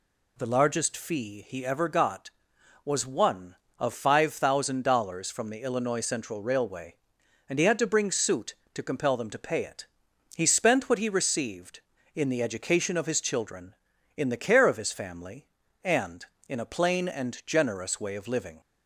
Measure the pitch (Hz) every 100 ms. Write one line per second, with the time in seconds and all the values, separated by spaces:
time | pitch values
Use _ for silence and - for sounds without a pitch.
0 | _ _ _ _ 117 123 147 165 143 -
1 | - 160 104 104 - 131 127 135 170 170
2 | 127 95 - _ _ _ _ _ - 139
3 | 127 139 202 95 90 - _ _ 123 -
4 | 143 143 156 - 143 139 135 131 131 123
5 | 101 90 95 - 110 110 131 127 123 120
6 | - 117 - 107 107 131 113 90 82 _
7 | _ _ _ _ _ 139 175 226 220 214
8 | 202 - - 147 - - _ - - 135
9 | 147 123 113 117 - 156 85 - - _
10 | _ _ _ - 160 - 220 262 - 220
11 | 220 190 - - 127 90 90 - _ _
12 | _ - 139 123 117 113 - 175 - 175
13 | 151 156 - 131 107 92 90 _ _ _
14 | _ - 135 117 - 247 220 107 101 -
15 | 95 87 90 123 _ _ _ _ 190 151
16 | 92 85 - _ - 123 110 - 175 180
17 | 180 143 123 - - 160 135 95 92 -
18 | 104 101 110 123 90 80 _ _